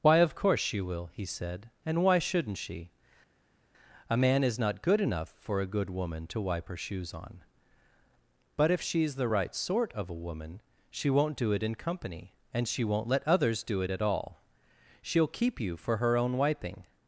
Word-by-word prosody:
'Why, 155 +1 +9
of 170 -2 +6
course 195 -2 +3
she 105 - 0
will,' 85 -2 -6
he 100 - -7
said, 90 +5 -6 0.2
'and 165 +2 +1
why 185 -1 +7
shouldn't 165 - 0
she? 85 +1 -8 1.2
A 115 - +2
man 130 +2 +5
is 125 -2 +1
not 105 -3 0
good 200 +6 +4
enough 80 - -1
for 100 -2 -2
a - - -2
good 100 +1 -2
woman 85 -3 -5
to 110 +4 -4
wipe 85 -3 -3
her 90 - -7
shoes 90 0 -6
on. - - -13 1.1
But 150 +2 +5
if 180 - +2
she's 155 -5 0
the 125 -3 0
right 100 -5 0
sort 220 +4 0
of 100 -4 -6
a 85 -1 -7
woman 85 +2 -9 0.3
she 145 - -2
won't 145 +2 +3
do 115 -4 +1
it 100 - 0
in 110 +1 -1
company, 160 - -7 0.2
and 120 +1 0
she 120 - -1
won't 105 +1 0
let 135 +4 +1
others 115 - +4
do 100 -4 -2
it 95 0 -1
at 95 - -3
all; 105 -2 -1 0.6
she'll 165 -2 +3
keep 240 - -1
you 90 -6 -3
for 110 +7 -1
her 120 0 +3
own 125 +1 +1
wiping. 100 -10 -1
110 Hz, 200 wpm, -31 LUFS, 95-150 Hz, 1.2 s, Why